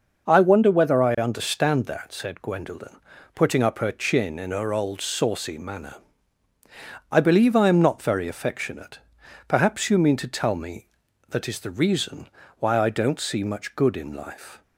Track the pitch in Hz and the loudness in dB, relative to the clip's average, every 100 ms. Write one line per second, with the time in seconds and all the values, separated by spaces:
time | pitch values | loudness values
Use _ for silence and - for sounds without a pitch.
0 | _ _ - 165 180 202 220 170 151 131 | _ _ 4 6 8 6 6 4 4 4
1 | 123 117 117 110 - - 147 143 - - | 2 2 -2 -4 -6 0 0 0 -2 -8
2 | - - 98 90 - 95 87 82 - - | -12 -12 -12 -10 -10 -10 -10 -14 -16 -20
3 | _ - - - 160 139 117 - 110 - | _ -20 -20 0 2 4 2 0 -6 -4
4 | - 139 92 78 92 95 107 107 98 98 | 0 0 0 -6 -6 -6 -4 -4 -4 -6
5 | - - 123 98 - 78 90 98 71 - | -8 -2 -2 -2 -8 -10 -12 -12 -14 -20
6 | _ _ _ _ _ _ _ - - - | _ _ _ _ _ _ _ -20 -20 -20
7 | _ 151 160 180 240 220 202 175 160 - | _ 2 4 4 4 4 6 6 4 2
8 | - 98 85 - 127 - - - - - | -2 -2 -4 -4 -6 -6 -10 -12 -16 -20
9 | _ _ - - _ 123 190 - - 202 | _ _ -20 -20 _ 2 2 0 0 4
10 | 156 135 127 - 123 90 85 87 _ _ | 4 2 -4 -4 -4 -4 -8 -14 _ _
11 | _ _ _ 120 - 107 107 92 180 175 | _ _ _ -8 -6 -10 -10 -2 0 0
12 | - - - _ - _ 110 117 110 110 | -4 -10 -18 _ -20 _ 0 2 2 0
13 | 117 160 - 110 101 104 - - 135 90 | -2 -2 -6 -4 -4 -6 -10 0 0 0
14 | 73 73 71 - - - _ | -12 -12 -14 -16 -20 -20 _